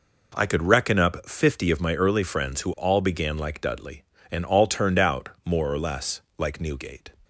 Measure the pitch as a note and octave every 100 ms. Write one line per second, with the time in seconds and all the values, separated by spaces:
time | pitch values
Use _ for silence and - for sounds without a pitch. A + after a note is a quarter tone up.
0 | _ _ _ - G#2 E2 E2+ A#2+ - G2+
1 | F2 - - - D3+ - E2+ D#2 E2+ D#2
2 | F#2+ G#2+ F2+ D#2+ C2+ C2+ F#2 - F#2 G2
3 | F#2+ D#2+ D2+ D2+ D2+ D2 C#2+ A1+ C#2 C2+
4 | _ _ - E2+ F2 F#2+ G#2+ - G2+ F#2
5 | F#2 B1+ - - E2+ E2+ D2 D2 E2 C2+
6 | - - _ - D2+ - D#2 C2+ - C2+
7 | - _